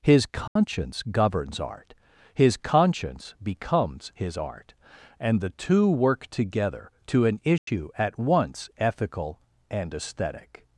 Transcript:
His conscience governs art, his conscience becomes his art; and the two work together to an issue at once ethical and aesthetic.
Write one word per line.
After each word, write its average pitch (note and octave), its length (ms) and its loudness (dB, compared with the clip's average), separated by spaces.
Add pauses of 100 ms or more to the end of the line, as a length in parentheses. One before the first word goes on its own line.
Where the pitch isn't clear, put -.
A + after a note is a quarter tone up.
His C#3+ 240 6
conscience - 760 -2
governs G2 560 0
art, - 340 -10 (400)
his C3 240 4
conscience D3+ 840 0
becomes G2 720 -4
his F2+ 240 -6
art; C#2 380 -10 (440)
and A2+ 220 2
the F#2 100 -4
two G3 400 2
work C3 360 2
together G2+ 680 -4 (140)
to B2 180 4
an A2 180 2
issue B2 460 -2 (100)
at G#2 180 -2
once B2 520 0 (100)
ethical G2 600 -4 (280)
and F2+ 240 -4
aesthetic. - 720 -8 (120)